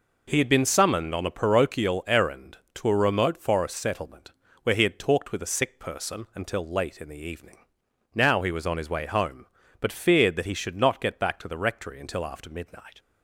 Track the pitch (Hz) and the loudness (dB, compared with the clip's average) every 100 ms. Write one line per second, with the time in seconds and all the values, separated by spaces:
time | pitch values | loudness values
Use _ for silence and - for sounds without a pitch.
0 | _ _ - 151 131 135 135 - 190 92 | _ _ -2 0 4 4 4 4 4 4
1 | 82 85 90 - 110 110 139 - 101 92 | 0 -2 -4 0 4 6 4 2 0 -2
2 | - 117 85 65 65 - _ - 117 104 | 2 2 2 -2 -18 -20 _ -4 0 4
3 | 101 101 131 170 - 101 85 - 113 95 | 2 2 0 0 0 0 0 -4 -6 -6
4 | - - - _ _ _ - 104 104 - | -10 -14 -20 _ _ _ -2 2 2 2
5 | - 143 - 101 - - 131 _ - - | 0 0 0 -8 -6 -4 -4 _ -12 -10
6 | - 104 113 95 92 101 80 92 82 - | -10 -10 -10 -12 -6 -6 -4 -4 -4 -8
7 | 78 73 80 80 - - _ _ _ _ | -16 -12 -10 -12 -16 -20 _ _ _ _
8 | _ 107 135 110 92 82 85 82 78 82 | _ 0 2 2 0 -2 -2 -4 -4 -6
9 | 76 107 85 64 - _ _ _ 107 - | -2 -2 -2 -6 -20 _ _ _ -6 0
10 | - 170 104 82 98 98 - 92 131 - | 4 6 6 2 -4 -6 -6 0 0 2
11 | 110 - 92 - - 82 110 - 85 69 | -6 -2 -4 -4 -10 -4 -4 -4 -14 -14
12 | 71 90 78 67 85 80 85 - - - | -8 -6 -6 -10 -12 -12 -12 -16 -20 -20
13 | _ _ | _ _